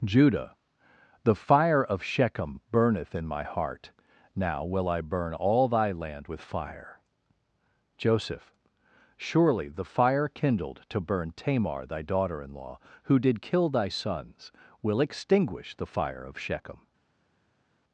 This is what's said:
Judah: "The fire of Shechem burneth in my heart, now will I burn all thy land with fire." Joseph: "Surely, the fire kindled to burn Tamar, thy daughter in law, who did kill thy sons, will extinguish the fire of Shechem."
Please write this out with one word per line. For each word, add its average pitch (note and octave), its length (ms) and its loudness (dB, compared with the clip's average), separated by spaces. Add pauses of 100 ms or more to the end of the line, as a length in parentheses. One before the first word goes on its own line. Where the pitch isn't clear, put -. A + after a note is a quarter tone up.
Judah: G#2 520 4 (680)
"The A2 100 6
fire D3 480 4
of G2 180 -2
Shechem E2 600 -2 (100)
burneth A2+ 420 2
in E2 140 -4
my D2+ 160 -4
heart, C#2+ 480 -6 (440)
now E2 300 -2
will F#2 240 -2
I E2+ 100 0
burn E2 360 -4
all G#2+ 320 2
thy A2 240 2
land D#2+ 360 -8
with D#2+ 140 -8
fire." - 640 -10 (960)
Joseph: - 560 -2 (640)
"Surely, C3+ 500 2
the E2 160 -8
fire C3+ 460 2
kindled F#2 580 -2
to G#2 140 -2
burn E2+ 320 -2
Tamar, F2+ 520 -2
thy D#2+ 160 -8
daughter F2 400 -2
in C#2 120 -14
law, C2 260 -14 (240)
who C3+ 160 4
did A#2+ 220 2
kill F3 260 2
thy A#2+ 220 0
sons, - 640 -8 (280)
will G#2+ 200 0
extinguish D3 760 0
the F2 120 -8
fire C#2 360 -4
of C2+ 160 -14
Shechem." - 480 -8 (1080)